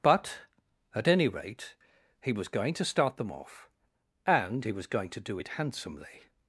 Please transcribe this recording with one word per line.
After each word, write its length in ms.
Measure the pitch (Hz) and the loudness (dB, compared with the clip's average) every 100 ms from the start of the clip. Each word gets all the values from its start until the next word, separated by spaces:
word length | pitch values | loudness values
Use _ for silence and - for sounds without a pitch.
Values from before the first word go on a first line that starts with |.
But, 400 | 147 185 - - - _ _ _ _ | 6 6 2 -14 -18 _ _ _ _
at 120 | 104 123 | 0 4
any 200 | 180 139 | 6 4
rate, 480 | - 98 117 - - _ _ _ _ | 0 -12 -12 -16 -18 _ _ _ _
he 120 | - | -4
was 140 | 104 90 | -2 -2
going 260 | 107 120 | -2 -2
to 100 | 165 | -2
start 320 | 180 - 139 - | 0 2 2 0
them 140 | 107 | -8
off, 380 | 69 69 - - _ _ _ _ _ | -8 -12 -18 -20 _ _ _ _ _
and 400 | - 160 92 127 | 4 4 4 -2
he 60 | 110 | -2
was 160 | 98 90 | -4 -2
going 220 | 113 92 | -2 -2
to 80 | - | -8
do 180 | 98 95 | -6 -6
it 120 | - | -6
handsomely. 800 | - 151 - - 73 - - - _ | -4 -4 -4 -10 -12 -14 -20 -20 _